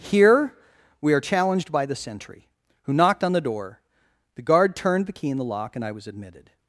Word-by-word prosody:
Here 225 +8 +5 0.4
we 150 0 +1
are 140 - +3
challenged 185 -1 -1
by 145 -2 0
the 140 0 -6
sentry, 110 -5 -14 0.3
who 140 - -5
knocked 175 +8 +3
on 180 -1 +1
the 175 - +1
door; 105 - -8 0.5
the 125 - -16
guard 175 +7 +4
turned 185 +2 -1
the 210 - -10
key 155 - -7
in 135 - -3
the 130 - -4
lock 110 +1 -7
and 120 - -7
I 105 - -7
was 105 0 -15
admitted. 100 -4 -17
150 Hz, 215 wpm, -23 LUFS, 115-185 Hz, 0.5 s, Here